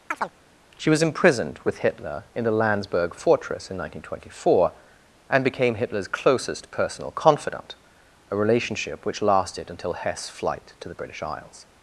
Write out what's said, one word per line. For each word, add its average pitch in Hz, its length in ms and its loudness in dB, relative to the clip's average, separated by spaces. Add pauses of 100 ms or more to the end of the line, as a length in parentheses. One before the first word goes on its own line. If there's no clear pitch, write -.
(760)
She - 120 0
was 156 120 6
imprisoned 139 600 2
with - 140 0
Hitler 90 560 -2
in 120 100 -4
the 113 80 2
Landsberg 101 640 0
fortress - 560 0
in 95 80 -8
nineteen 78 240 -8
twenty - 420 -14
four 92 280 4 (580)
and 135 140 4
became 123 320 0
Hitler's 104 320 -4
closest - 640 0
personal - 400 -4
confidant, - 640 2 (540)
a 101 60 -2
relationship 104 720 0
which 101 160 -4
lasted 95 480 0
until 87 240 -6
Hess' - 360 -6
flight - 500 -6
to - 80 -14
the 85 80 -12
British 64 260 -12
Isles. - 440 -12 (160)